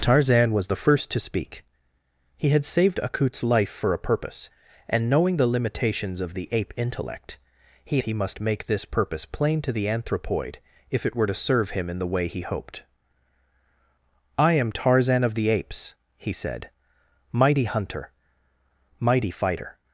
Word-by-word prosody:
Tarzan 120 -3 +6
was 105 -3 +1
the 100 - -1
first 145 +7 +3
to - - +1
speak. - - -5 0.7
He 145 - 0
had 145 0 +4
saved 180 +5 +4
Akut's 125 0 -1
life 115 -4 +3
for - - -1
a - - -3
purpose, - - -3 0.4
and, 115 +1 +1
knowing 175 +5 +4
the 125 -4 +3
limitations 110 -5 -2
of 90 -2 -5
the 90 -1 -7
ape 115 -3 -1
intellect, 120 0 -6 0.5
he 140 -3 +1
he 110 -2 -4
must 100 -2 -3
make 105 0 -2
this - - 0
purpose 80 0 -2
plain 150 - 0
to 135 - -2
the 105 -3 -2
anthropoid 115 +2 -3 0.3
if - - -2
it - - -1
were 110 -3 +1
to 100 - +1
serve 115 -6 +2
him 90 -3 -4
in 90 +1 -6
the 90 -1 -3
way 90 -2 0
he 90 +1 -6
hoped. 85 - -8 1.5
"I 160 +3 +5
am 125 -8 +2
Tarzan 125 +1 +4
of 115 -2 +1
the 110 -1 0
Apes," 110 -5 -1 0.2
he - - -5
said, - - -5 0.6
"Mighty 130 +1 +4
hunter. 105 -3 -5 0.9
Mighty 120 -4 +2
fighter. 85 - -4
115 Hz, 165 wpm, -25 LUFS, 100-130 Hz, 1.5 s, Tarzan